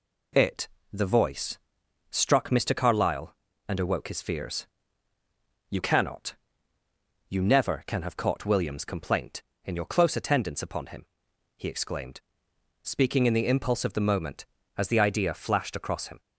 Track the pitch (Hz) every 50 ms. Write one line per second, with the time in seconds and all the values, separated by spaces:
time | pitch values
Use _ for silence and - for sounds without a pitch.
0 | _ _ _ _ _ _ - 139 113 82 - - - - - _ _ _ - 98
1 | 101 92 107 117 95 67 - - - - - _ _ _ _ _ _ _ _ _
2 | _ _ - - - - 147 131 - - 127 120 - - 127 - 127 123 113 107
3 | 98 87 76 69 76 - _ _ _ _ _ _ _ - 101 90 92 87 95 80
4 | - - - - - - 87 76 62 60 - - - _ _ _ _ _ _ _
5 | _ _ _ _ _ _ _ _ _ _ _ _ _ _ 98 92 - - 156 135
6 | 98 69 - - _ - - _ _ _ _ _ _ _ _ _ _ _ _ _
7 | _ _ _ _ _ _ 95 95 92 98 127 135 127 - 78 69 - - - 95
8 | 80 87 - - - 107 - - - 101 107 95 87 73 69 71 - - - 82
9 | - - 113 87 64 58 - - _ _ _ _ _ - 90 85 82 _ - -
10 | 175 160 - - - - 147 135 101 87 71 - - - - 82 69 - - -
11 | - _ _ _ _ _ _ _ _ _ _ _ - 85 - - - - 90 73
12 | 65 64 65 - _ _ _ _ _ _ _ _ _ _ _ _ _ - - -
13 | 135 127 - 135 127 120 113 113 113 104 131 135 - 127 123 - - - - 107
14 | 104 104 104 95 80 73 69 - - _ _ _ _ _ _ - 101 - 120 110
15 | 107 104 98 110 98 85 80 - - - 107 98 - - - 95 - - 90 -
16 | - - - - _ _ _